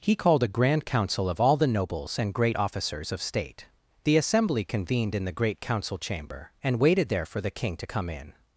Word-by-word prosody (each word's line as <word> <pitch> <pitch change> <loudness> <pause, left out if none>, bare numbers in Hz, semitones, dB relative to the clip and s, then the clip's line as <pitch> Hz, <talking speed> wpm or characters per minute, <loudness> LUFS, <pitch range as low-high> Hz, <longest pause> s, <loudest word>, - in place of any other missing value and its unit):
He 215 +1 +4
called 165 -8 +4
a 120 - +4
grand 125 +9 +2
council 100 -7 0
of 90 - -4
all 135 +6 +6
the 155 0 +3
nobles 95 - -2
and 105 -4 -2
great 115 0 +1
officers 100 -1 -3
of - - -5
state. - - -5 0.4
The 150 - +5
assembly 185 - +3
convened 110 +2 -2
in 100 -3 -2
the 95 - -5
great 110 -3 -1
council 105 -4 -3
chamber, 85 -6 -8
and 125 -3 0
waited 165 +5 +5
there 90 -4 -1
for - - -6
the - - -3
king - - -4
to - - -9
come 90 - -4
in. 75 -5 -11
115 Hz, 215 wpm, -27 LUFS, 95-140 Hz, 0.4 s, all